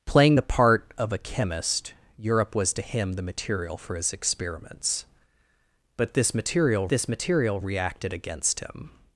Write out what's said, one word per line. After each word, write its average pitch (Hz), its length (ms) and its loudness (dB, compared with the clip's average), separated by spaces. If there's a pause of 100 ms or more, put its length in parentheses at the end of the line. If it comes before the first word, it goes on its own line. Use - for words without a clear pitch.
Playing 147 300 8
the 127 80 6
part - 560 4
of 110 140 -2
a 95 60 -2
chemist, - 760 -4 (240)
Europe 110 380 0
was 98 180 0
to - 80 -4
him 98 320 -2
the 92 80 -4
material 87 560 -4
for - 180 -8
his 85 160 -4
experiments. - 960 -6 (920)
But 117 180 -2
this 123 200 2
material 110 540 2
this 127 200 0
material 117 520 0
reacted 92 540 -4
against - 480 -4
him. - 300 -12 (240)